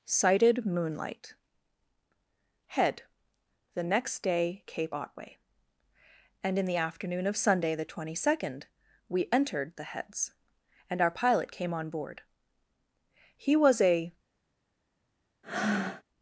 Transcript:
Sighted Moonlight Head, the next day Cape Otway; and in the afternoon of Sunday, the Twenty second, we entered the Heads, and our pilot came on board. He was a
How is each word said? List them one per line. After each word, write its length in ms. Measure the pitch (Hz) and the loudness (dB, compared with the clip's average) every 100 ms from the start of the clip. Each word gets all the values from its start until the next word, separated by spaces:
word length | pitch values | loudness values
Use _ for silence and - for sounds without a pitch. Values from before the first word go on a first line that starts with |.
Sighted 600 | - - 190 196 233 233 | -2 2 4 6 6 4
Moonlight 680 | 208 175 165 151 - - - - _ _ _ _ _ _ _ _ _ _ _ _ _ | 0 -2 -2 -4 -8 -10 -18 -20 _ _ _ _ _ _ _ _ _ _ _ _ _
Head, 360 | - 170 - - _ _ _ _ _ _ | 2 2 0 -18 _ _ _ _ _ _
the 80 | 180 | -6
next 400 | 170 208 254 - | 0 0 -2 -4
day 400 | 196 175 170 190 | -2 0 -2 -4
Cape 300 | - - 160 | -12 -8 -6
Otway; 440 | 147 - - - - _ _ _ _ _ _ _ - _ _ | -6 -10 -12 -16 -18 _ _ _ _ _ _ _ -20 _ _
and 160 | 190 190 | -2 0
in 80 | 185 | 0
the 120 | 175 | 0
afternoon 500 | 160 - 180 180 190 | -2 -4 -6 -2 -2
of 80 | 208 | 0
Sunday, 400 | 220 185 165 160 | 2 2 2 -2
the 80 | |
Twenty 380 | 160 - 156 165 | -6 -8 -8 -2
second, 460 | 294 320 165 170 - _ _ _ _ | -2 0 -4 -8 -14 _ _ _ _
we 180 | 185 170 | -2 2
entered 460 | 254 285 156 139 - | 2 0 -2 -6 -10
the 80 | |
Heads, 500 | 151 - - - - _ _ _ _ _ _ | -12 -10 -10 -10 -10 _ _ _ _ _ _
and 120 | 180 | 0
our 100 | 170 | 0
pilot 400 | 170 247 208 - | 2 2 2 0
came 220 | - 180 | -6 -4
on 160 | 165 160 | -4 -6
board. 320 | 160 143 - _ _ _ _ _ _ _ _ _ _ _ _ | -8 -8 -12 _ _ _ _ _ _ _ _ _ _ _ _
He 220 | - 302 | 2 6
was 240 | 294 233 | 6 6
a 320 | 190 170 170 _ _ _ _ _ _ _ _ _ _ _ _ _ - - 208 101 95 - _ _ | 4 4 -2 _ _ _ _ _ _ _ _ _ _ _ _ _ -10 -2 0 0 -2 -10 _ _